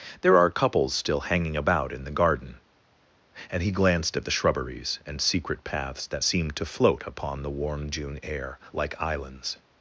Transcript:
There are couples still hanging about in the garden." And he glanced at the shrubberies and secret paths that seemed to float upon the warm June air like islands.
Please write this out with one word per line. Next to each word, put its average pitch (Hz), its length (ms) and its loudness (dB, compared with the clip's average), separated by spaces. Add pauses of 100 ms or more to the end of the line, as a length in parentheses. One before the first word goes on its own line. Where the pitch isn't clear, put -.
(200)
There 95 160 8
are 87 120 8
couples 82 440 2
still 73 280 0
hanging 85 340 0
about 73 360 2
in 67 140 -8
the 73 120 -6
garden." 71 420 2 (920)
And 90 100 -2
he 98 80 0
glanced 90 480 2
at - 80 -4
the - 60 -2
shrubberies 64 760 0
and 73 160 -8
secret - 420 -2
paths 67 440 -6
that 71 180 -4
seemed 80 320 0
to - 100 -4
float - 400 2
upon 69 380 -6
the 71 80 -4
warm 73 400 -4
June 73 320 -8
air 69 380 -8 (140)
like 73 260 -4
islands. 67 560 -6 (240)